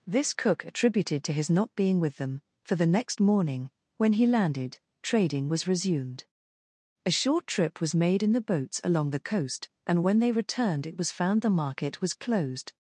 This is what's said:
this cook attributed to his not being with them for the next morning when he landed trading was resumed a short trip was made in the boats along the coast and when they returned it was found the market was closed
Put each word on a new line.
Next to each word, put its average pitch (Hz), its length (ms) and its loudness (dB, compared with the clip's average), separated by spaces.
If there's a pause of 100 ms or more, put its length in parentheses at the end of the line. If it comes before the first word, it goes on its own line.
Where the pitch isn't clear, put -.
this 240 260 -2
cook - 320 0
attributed 170 600 0
to 156 80 -2
his 147 160 -2
not 190 260 2
being 190 240 2
with 156 180 -2
them 135 240 -6 (220)
for - 120 -2
the 165 120 2
next 185 320 0
morning 165 500 2 (280)
when 220 160 2
he 220 120 4
landed 160 540 0 (240)
trading 143 440 0
was 160 200 -2
resumed 170 580 -2 (800)
a 175 60 2
short 294 340 0
trip - 340 -2
was 165 160 -2
made 175 280 2
in 214 100 2
the 240 80 2
boats 160 420 -4
along 156 280 0
the 139 80 -4
coast 151 500 -4 (160)
and 175 180 2
when 196 140 2
they 240 140 2
returned 214 560 -2
it 165 100 -10
was 175 140 -4
found 196 300 0
the 226 100 0
market 147 500 -2
was 185 120 -2
closed 151 600 -4 (160)